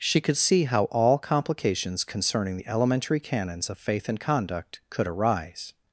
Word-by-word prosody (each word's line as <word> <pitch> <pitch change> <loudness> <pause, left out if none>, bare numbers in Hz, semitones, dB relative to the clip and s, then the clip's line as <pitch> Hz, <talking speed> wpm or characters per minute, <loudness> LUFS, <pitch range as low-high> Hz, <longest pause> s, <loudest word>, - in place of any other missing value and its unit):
She 165 - +4
could 155 -1 0
see 180 +4 +5
how 120 -8 +2
all 120 +4 +4
complications 145 - -1
concerning 95 -1 -1
the 95 +3 -10
elementary 125 +6 +1
canons 95 - -4
of 100 -2 -10
faith 105 0 -4
and 110 -3 -3
conduct 100 - -3
could - - -2
arise. 90 -2 -2
110 Hz, 160 wpm, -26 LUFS, 95-140 Hz, -, see